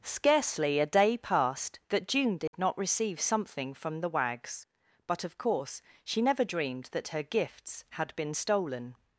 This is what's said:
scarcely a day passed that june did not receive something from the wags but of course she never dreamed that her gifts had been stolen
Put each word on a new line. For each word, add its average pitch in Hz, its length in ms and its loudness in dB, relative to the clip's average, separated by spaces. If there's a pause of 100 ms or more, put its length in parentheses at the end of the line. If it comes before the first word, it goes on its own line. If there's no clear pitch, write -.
scarcely 151 760 2
a 151 80 4
day 202 280 6
passed 143 640 0 (120)
that 196 180 0
june 254 320 2
did - 180 -4
not 185 200 0
receive 196 440 -2
something 139 540 -2
from 160 260 -4
the 175 80 -2
wags 123 560 -2 (400)
but - 180 -2
of 175 140 -10
course 156 460 -2 (200)
she - 200 0
never 269 200 4
dreamed 139 480 -2
that - 180 -4
her 156 140 -4
gifts - 680 -4
had - 240 -6
been 151 180 -4
stolen 135 640 -2 (220)